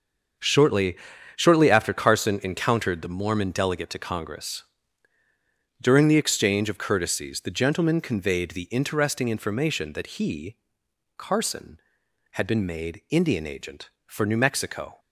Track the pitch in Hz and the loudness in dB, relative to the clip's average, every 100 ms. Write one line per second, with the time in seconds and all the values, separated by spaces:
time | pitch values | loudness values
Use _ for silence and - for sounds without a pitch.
0 | _ _ _ _ - - 147 104 95 - | _ _ _ _ 0 4 4 4 0 -4
1 | - - - - 170 160 147 107 - - | -18 -20 -20 2 4 6 8 6 4 2
2 | 117 110 110 101 95 90 - 117 98 85 | 4 4 2 -2 -4 -2 0 2 0 -4
3 | 85 90 101 107 95 90 95 87 82 92 | -6 -6 -2 0 0 0 -2 -2 -8 -10
4 | - 87 76 76 - - _ _ _ _ | -6 -6 -6 -12 -12 -12 _ _ _ _
5 | _ _ _ _ _ _ _ _ 123 135 | _ _ _ _ _ _ _ _ 4 6
6 | 151 156 - - 104 101 107 98 - 101 | 6 4 2 2 2 2 -2 -4 -2 -2
7 | 85 - 71 - - 87 127 160 165 160 | 0 -4 -8 -10 -8 -2 0 2 0 0
8 | - 107 98 90 85 92 87 120 143 151 | -2 -2 0 -2 -2 -8 -6 -4 -2 -2
9 | 143 - 123 107 107 107 156 - 76 73 | -2 -2 -4 -4 -4 -2 -2 -4 -6 -8
10 | - - 208 78 87 - _ _ _ _ | -10 -6 -6 -6 -10 -16 _ _ _ _
11 | _ - - 208 - - - 78 _ _ | _ -20 -4 -2 -2 -8 -14 -20 _ _
12 | _ _ _ - 98 113 92 80 82 85 | _ _ _ -6 -2 0 -2 -4 -8 -10
13 | _ 156 170 92 78 69 - 71 - _ | _ 0 2 0 -4 -10 -14 -16 -20 _
14 | _ - 107 113 135 - 98 - 69 - | _ -4 0 2 2 0 -8 -8 -12 -14
15 | _ | _